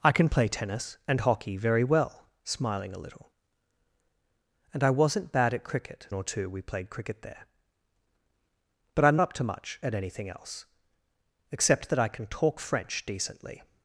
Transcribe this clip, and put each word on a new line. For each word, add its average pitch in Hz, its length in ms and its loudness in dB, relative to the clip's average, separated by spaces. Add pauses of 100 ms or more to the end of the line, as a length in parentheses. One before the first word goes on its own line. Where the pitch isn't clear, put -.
"I 151 80 8
can 165 180 6
play 120 180 4
tennis - 500 -4 (100)
and 131 140 2
hockey 107 360 2
very 113 260 4
well," 147 440 0 (160)
smiling 98 500 -4
a 92 40 -10
little. - 340 -16 (1400)
"And 135 100 0
I 135 60 6
wasn't 151 420 2
bad 120 220 4
at 117 100 -6
cricket - 500 -8
or 95 100 -4
two 92 280 -6
we 95 100 -8
played 95 300 -8
cricket - 320 -10
there. - 240 -16 (1500)
But 143 100 4
I'm 147 160 6
up 175 140 2
to 135 100 -2
much - 380 -8
at 113 120 -2
anything 95 340 -6
else, - 380 -14 (840)
except - 380 2
that - 100 0
I 113 100 2
can 110 180 -10
talk - 340 -2
French - 440 -6
decently." - 580 -8 (220)